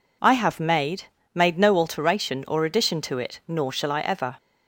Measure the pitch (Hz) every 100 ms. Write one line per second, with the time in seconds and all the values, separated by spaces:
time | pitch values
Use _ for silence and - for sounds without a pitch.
0 | _ _ 220 254 196 - 160 165 143 190
1 | - _ _ 170 175 165 208 185 165 -
2 | 156 202 - 131 143 156 160 214 226 165
3 | - 131 120 - - 165 131 - 151 147
4 | - 190 127 135 _ _